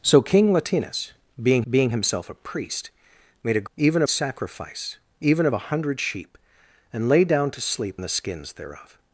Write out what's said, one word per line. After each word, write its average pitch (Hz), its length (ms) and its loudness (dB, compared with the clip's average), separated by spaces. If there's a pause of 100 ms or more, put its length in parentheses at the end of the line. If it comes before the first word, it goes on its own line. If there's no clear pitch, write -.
So 139 200 6
King 208 280 4
Latinus, - 600 -2 (300)
being 123 280 4
being 131 200 4
himself 110 420 -2
a - 40 -14
priest, - 560 -10 (540)
made 113 120 0
a 107 200 -2
even 156 320 2
sacrifice, - 920 -6 (200)
even 160 280 2
of 123 80 2
a 104 160 -4
hundred 147 320 -4
sheep, - 360 -8 (560)
and 117 160 -2
lay 151 140 6
down 143 300 2
to - 80 -14
sleep 101 400 -6
the 92 80 -6
skins 82 440 -8
thereof. 73 440 -16 (160)